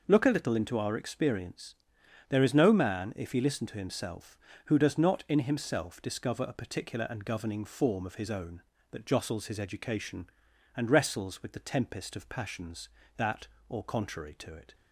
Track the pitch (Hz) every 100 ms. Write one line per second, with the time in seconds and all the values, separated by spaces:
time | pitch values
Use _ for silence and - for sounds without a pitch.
0 | - 208 269 190 - 113 104 117 104 107
1 | - - 156 101 90 - - - _ _
2 | _ - _ 135 135 147 180 214 123 92
3 | 98 - 117 123 135 - 113 107 92 -
4 | 92 87 - - - - - 147 147 147
5 | 170 190 - 151 127 147 - 107 85 -
6 | 120 - 131 113 127 - - - - 117
7 | 110 110 101 110 113 104 104 - 139 95
8 | 95 - 104 101 85 87 _ _ _ -
9 | - 127 - 110 - 104 98 104 - 110
10 | - 92 90 _ _ _ _ - 117 147
11 | 139 117 95 - - - - 139 117 98
12 | - 101 - - 107 - 85 82 - _
13 | _ - 110 - - - _ 113 - 120
14 | 104 - 76 76 - 80 - - _